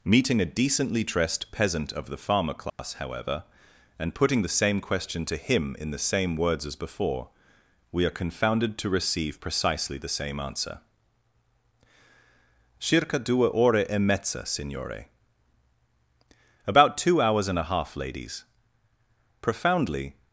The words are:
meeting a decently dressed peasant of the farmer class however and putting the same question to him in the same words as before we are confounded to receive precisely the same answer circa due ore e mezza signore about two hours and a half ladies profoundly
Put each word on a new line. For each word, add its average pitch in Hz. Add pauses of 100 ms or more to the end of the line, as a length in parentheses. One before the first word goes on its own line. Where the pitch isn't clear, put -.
meeting 113
a 90
decently 117
dressed -
peasant 85
of 73
the 67
farmer 90
class -
however 65 (540)
and 82
putting 139
the 87
same 104
question 90
to 82
him 76
in 78
the 71
same 90
words 82
as 71
before 71 (640)
we 87
are 82
confounded 110
to 107
receive 87
precisely 78
the 71
same 71
answer - (2000)
circa -
due 123
ore 113
e 104
mezza 101
signore 65 (1600)
about 135
two 170
hours 107
and 90
a 80
half 82
ladies 65 (960)
profoundly 110 (200)